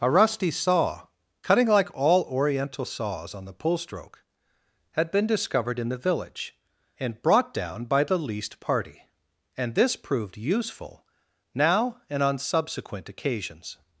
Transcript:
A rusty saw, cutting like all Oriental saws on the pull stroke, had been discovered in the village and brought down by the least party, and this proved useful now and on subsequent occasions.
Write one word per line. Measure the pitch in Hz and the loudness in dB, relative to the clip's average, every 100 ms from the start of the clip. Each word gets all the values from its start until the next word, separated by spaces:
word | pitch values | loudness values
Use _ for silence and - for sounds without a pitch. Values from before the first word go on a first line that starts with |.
A | 123 | 4
rusty | 160 214 - 180 | 6 4 2 -2
saw, | - - 180 110 78 - _ _ _ | 0 2 2 2 -2 -16 _ _ _
cutting | - 208 240 | 2 4 6
like | 208 185 | 4 2
all | - 143 180 | 0 4 4
Oriental | - 131 147 135 135 - | 2 0 0 0 -4 -6
saws | 127 - 110 87 85 | -8 -4 -4 -4 -8
on | 101 | -10
the | 95 | -12
pull | 92 160 170 | -4 -2 -2
stroke, | - 90 - - _ _ _ _ _ _ _ | -4 -12 -12 -20 _ _ _ _ _ _ _
had | - 165 | -4 0
been | 202 214 | 0 2
discovered | 220 - 131 117 120 | -2 0 -2 0 -2
in | 117 | -2
the | 123 | -2
village | 180 151 87 - - _ _ _ _ _ | 0 0 -4 -10 -14 _ _ _ _ _
and | 127 110 | -6 0
brought | 156 214 247 | 4 4 4
down | 107 87 95 | -4 -4 -6
by | 120 139 | 0 2
the | 143 180 | 2 0
least | 139 107 - - | -2 -6 -8 -8
party, | - 127 90 - _ _ _ _ _ | -2 -2 -2 -14 _ _ _ _ _
and | - 120 | -6 -2
this | 117 254 | 2 2
proved | - - 131 101 104 | 0 -2 -2 -2 -6
useful | 117 220 - - 82 - _ _ _ _ _ | -2 -2 -2 -10 -14 -14 _ _ _ _ _
now | 127 156 190 240 - _ | 0 2 2 0 -6 _
and | 143 | 0
on | 139 135 | 0 0
subsequent | - 165 156 - - 98 87 | 0 0 0 -8 -8 -10 -10
occasions. | - 143 113 - 80 - - _ _ | -6 -2 -2 -6 -10 -16 -18 _ _